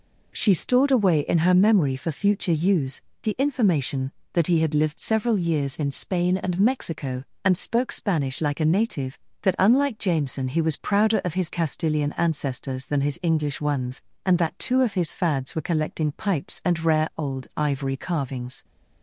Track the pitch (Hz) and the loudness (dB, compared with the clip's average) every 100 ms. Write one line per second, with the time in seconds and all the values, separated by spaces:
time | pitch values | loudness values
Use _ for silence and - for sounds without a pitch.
0 | _ _ _ - - 180 - 247 277 254 | _ _ _ -2 2 2 2 2 4 2
1 | 196 156 - 175 170 180 208 208 143 131 | 2 2 2 2 4 4 4 4 2 -2
2 | - - 202 202 - 156 180 185 135 - | -6 -2 -2 0 0 0 2 0 -2 -6
3 | - - 220 - 285 - 208 156 - 135 | -10 -6 -6 -2 -2 2 2 2 0 -4
4 | 135 - - 175 170 165 160 147 151 - | -4 -8 -4 -2 2 2 2 0 0 -2
5 | - 220 233 208 170 156 139 - 143 - | -2 0 0 0 0 0 -2 -2 -2 -2
6 | - 175 175 185 185 175 214 269 - 160 | -2 0 0 0 0 2 2 0 -6 -4
7 | 135 127 - - - 180 - 240 254 - | -4 -4 -8 -4 0 0 0 0 -2 -4
8 | - 165 139 - 151 143 156 185 226 - | 0 0 0 -2 -2 0 2 2 0 -2
9 | 131 - - - - 175 202 262 285 220 | -6 -8 -20 -2 -2 2 2 4 0 -2
10 | 190 165 139 - 131 151 160 - - 202 | 0 0 0 -2 -2 0 0 -2 -2 2
11 | 214 214 180 185 180 - 165 - 160 151 | 2 0 -2 -2 -4 -2 -2 0 0 0
12 | 147 - 170 160 139 127 - 131 - 143 | 0 0 -2 0 -4 -4 -4 -6 -2 0
13 | 143 139 165 160 147 - 147 139 123 - | 0 -2 0 0 -2 -2 -2 -2 -4 -8
14 | - - - 180 165 _ - 254 247 190 | -14 -6 0 2 0 _ -2 0 2 0
15 | 165 - 170 139 131 160 - 156 151 - | -2 0 0 0 -2 -6 -2 -2 -2 -2
16 | 156 - 202 156 - - 180 160 165 156 | -2 -2 -2 -2 -2 -4 -2 0 2 2
17 | 156 - 147 131 127 - 151 135 135 135 | 0 -2 -4 -4 -6 -2 -2 0 -2 -4
18 | - 165 135 131 123 - _ _ _ _ | -2 -2 -2 -6 -6 -8 _ _ _ _